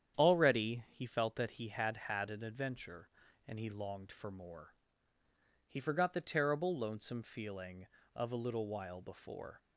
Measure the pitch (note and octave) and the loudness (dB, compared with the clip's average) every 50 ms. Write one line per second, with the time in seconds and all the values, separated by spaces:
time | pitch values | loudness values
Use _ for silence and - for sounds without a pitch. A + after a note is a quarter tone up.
0 | _ _ _ - D3 F3 F3+ E3+ D#3+ C#3 A#2+ A2+ G#2+ A2 A#2 A#2+ A2+ - - - | _ _ _ 8 8 8 10 10 8 8 8 6 2 0 -2 -4 -8 -12 -8 -8
1 | C3 A#2 - A#2+ A2+ A2+ - - A#2+ A2 - - A#2 G#2+ - - A2+ A2 A2 A2+ | -8 -2 2 2 2 2 2 -2 -2 -2 -2 -8 -8 -6 -2 0 0 0 0 -2
2 | - - G#2+ G2+ G2+ G2+ G#2+ G#2 A2+ A2+ A2 B2 C3+ C3+ A#2+ - - - F2 E2+ | -6 -4 -2 -2 -2 -4 -4 -6 -6 -8 -4 -2 -2 -2 -2 -6 -8 -12 -12 -14
3 | E2+ _ _ - - - _ _ _ - A2 A2 A2+ A2 G2+ G2+ G2+ G2+ G2 G2 | -14 _ _ -20 -20 -20 _ _ _ -8 -6 -4 -4 -6 -4 -4 -4 -4 -4 -6
4 | F#2+ - - - - G#2 F#2+ F#2 F2+ F2 E2+ D#2 D2+ - _ _ _ _ _ _ | -10 -14 -12 -8 -8 -8 -8 -8 -12 -12 -12 -14 -14 -18 _ _ _ _ _ _
5 | _ _ _ _ _ _ _ _ _ _ _ _ _ _ - C#3 B2+ D#3 C#3+ E3 | _ _ _ _ _ _ _ _ _ _ _ _ _ _ -10 -4 -2 0 2 2
6 | F3+ F3 - F3 - - - D#3 C#3+ D3 D3 D3 F3 F3+ F3+ C3+ A2+ G#2+ A2 G#2+ | 2 2 2 -4 -4 2 2 4 4 4 4 2 2 0 0 0 0 -2 -2 -4
7 | - - B2 A#2+ A2 - - A2+ G#2+ G#2 G2 F#2+ F#2 F#2 F2+ F#2 F#2 _ _ - | -6 -4 -6 -6 -6 -6 -8 -8 -6 -6 -6 -6 -8 -8 -10 -12 -14 _ _ -20
8 | _ _ _ A#2+ A#2+ A#2+ B2 A#2+ A#2 B2 A2+ A2+ A2 G#2 G#2 G2+ F#2+ F2+ F2+ F#2 | _ _ _ -4 -2 -2 -2 -2 -2 0 0 0 0 0 -2 -4 -4 -6 -8 -8
9 | - - F2+ - - - - F#2 - - - - _ _ _ | -10 -12 -14 -12 -12 -10 -10 -10 -10 -12 -14 -16 _ _ _